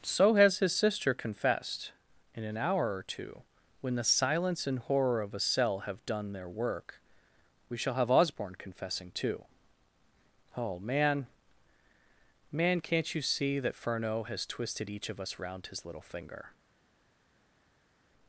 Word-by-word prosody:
"So 205 +4 +6
has 200 -2 +8
his 185 -4 +3
sister 210 -8 +3
confessed. 110 -4 -2 0.4
In 110 - -8
an 110 0 -5
hour 170 - +1
or 95 - -8
two, - - -9 0.4
when 130 -2 -2
the 120 - -1
silence 155 +9 +3
and 135 -2 -1
horror 125 -2 +2
of 100 -1 -7
a 100 - -6
cell 110 -6 +2
have 100 -2 -8
done 105 -2 -4
their 95 -2 -9
work, 115 +7 -4 0.7
we 120 - -6
shall 130 +3 -1
have 125 -2 +2
Osborne 125 - +4
confessing, 95 -1 -7
too. - - -2 1.1
Oh, 110 -7 -4
man, 140 +5 +1 1.2
man, 175 +3 +2
can't 165 -1 0
you 160 - -2
see 140 +1 +1
that 130 - -2
Furneaux 115 -1 -2
has 115 +1 -4
twisted 110 -3 -5
each 105 0 -6
of - - -8
us 95 - -6
round 90 +1 -8
his - - -9
little - - -11
finger?" - - -12
120 Hz, 150 wpm, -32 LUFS, 105-150 Hz, 1.2 s, has